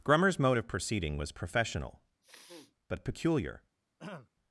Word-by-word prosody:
Grummer's 170 Hz, +5 st, +6 dB
mode 130 Hz, -2 st, +5 dB
of 115 Hz, -, 0 dB
proceeding 90 Hz, -5 st, -2 dB
was 75 Hz, 0 st, -5 dB
professional, -, -, -3 dB, 0.9 s
but -, -, -7 dB
peculiar. 160 Hz, -, -1 dB
130 Hz, 105 wpm, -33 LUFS, -, 0.9 s, Grummer's